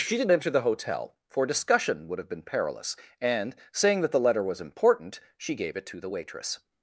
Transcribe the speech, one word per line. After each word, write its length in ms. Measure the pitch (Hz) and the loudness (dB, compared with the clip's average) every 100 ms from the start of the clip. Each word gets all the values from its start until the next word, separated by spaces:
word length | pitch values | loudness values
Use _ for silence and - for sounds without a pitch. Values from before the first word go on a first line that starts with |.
She 160 | - 240 | 0 0
did 120 | 233 | 4
enter 180 | 175 170 | 4 4
the 140 | 135 | 2
hotel, 520 | 120 110 - 71 - _ _ | 2 0 -2 -6 -6 _ _
for 160 | - | -2
discussion 600 | 131 - - 233 - 82 80 | 0 -2 2 2 2 -4 -4
would 120 | 90 | -8
have 80 | 87 | -6
been 140 | 85 | -12
perilous, 560 | - 127 78 58 - - - _ | -4 -2 -2 -4 -10 -12 -18 _
and, 340 | 123 117 104 - - | -2 -2 -4 -10 -12
saying 300 | - 202 196 | 2 2 4
that 100 | 160 | 2
the 80 | 135 | 4
letter 240 | 120 110 | 4 4
was 160 | 95 90 | 0 -4
important, 600 | 80 - 226 - 85 - _ _ | -10 2 4 4 -2 -16 _ _
she 180 | - | -8
gave 220 | 139 85 98 | -4 -4 -6
it 80 | |
to 160 | - 87 | -10 -12
the 80 | 92 | -8
waitress. 540 | 95 80 - - - _ _ | -8 -8 -10 -10 -10 _ _